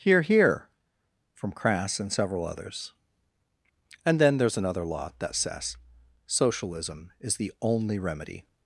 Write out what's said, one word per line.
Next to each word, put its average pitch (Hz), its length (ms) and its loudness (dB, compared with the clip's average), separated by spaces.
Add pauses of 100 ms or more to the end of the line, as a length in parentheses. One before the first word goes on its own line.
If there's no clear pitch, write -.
("Hear, 185 200 6
hear" 196 440 4 (680)
from 104 160 -6
Crass 98 480 0
and 98 120 -6
several 95 320 -2
others.) - 500 -10 (1080)
And 165 160 2
then 143 180 6
there's 120 200 2
another 92 260 -2
lot 80 360 -8
that - 160 -8
says - 420 -6 (480)
Socialism 85 960 -4
is - 180 -6
the 101 240 -6
only 110 380 -2
remedy. 76 480 -8 (180)